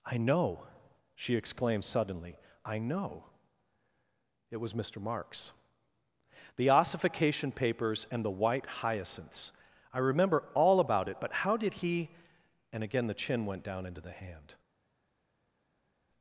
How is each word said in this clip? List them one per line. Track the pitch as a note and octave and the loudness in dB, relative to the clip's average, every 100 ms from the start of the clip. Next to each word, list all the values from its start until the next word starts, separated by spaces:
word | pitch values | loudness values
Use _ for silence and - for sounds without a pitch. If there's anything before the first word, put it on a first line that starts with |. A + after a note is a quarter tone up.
I | - B2 | -4 0
know," | A#2 D#3+ B2+ E2 - - - _ _ | 2 4 2 -2 -14 -20 -20 _ _
she | - - | -10 0
exclaimed | A#2 - - A#2+ G#2+ | 0 0 -2 0 0
suddenly," | - B2 G2+ F2+ F2 - - _ | 0 -2 -2 -4 -10 -16 -20 _
I | - G#2+ | -6 -4
know. | A#2 F3 F3+ E2+ - _ _ _ _ _ _ _ _ _ _ _ _ | -2 -4 -6 -10 -16 _ _ _ _ _ _ _ _ _ _ _ _
It | A2+ | -6
was | A#2 | -4
Mister | A2+ G2+ A2 | -4 -6 -6
Marks | G#2 A2+ - - - - _ _ _ _ _ _ _ - - | -4 -6 -6 -12 -12 -16 _ _ _ _ _ _ _ -20 -14
the | - B2+ | 0 6
ossification | C#3 E3 E3+ F3+ - D3+ - C#3 | 6 6 0 0 4 2 2 -4
papers | - B2 A#2 A2+ G#2+ - | 0 0 2 -2 -2 -4
and | A#2+ | -2
the | G#2+ | -2
white | F#2+ A2 C3 - | 2 2 2 -4
hyacinths. | - A2+ A2 F2+ - D2+ - - _ - _ _ | -4 -2 -2 -4 -10 -12 -12 -12 _ -20 _ _
I | B2+ | 0
remember | C3 C#3+ F#3+ D3+ - | 2 4 4 4 2
all | C3+ E3+ F#3+ | 4 6 6
about | C3 G#2 F#2+ | 6 2 2
it, | F#2+ | -4
but | A#2+ | -4
how | - F#3+ | -2 0
did | A3 G#3 | 0 -2
he" | - F3 E3+ D#3+ - - _ _ _ _ | -2 -2 -2 -4 -10 -20 _ _ _ _
and | A2+ | -6
again | G#2+ C3 A#2 | -2 -2 -2
the | |
chin | G2+ - B2 | -4 -2 -2
went | G#2 F#2+ | -2 -6
down | G2+ F#2+ | -6 -8
into | F#2 E2+ | -8 -10
the | E2+ | -14
hand. | F2 F#2 D#2+ D2 - _ _ _ _ _ _ _ _ _ _ _ _ _ _ _ _ | -12 -14 -14 -18 -20 _ _ _ _ _ _ _ _ _ _ _ _ _ _ _ _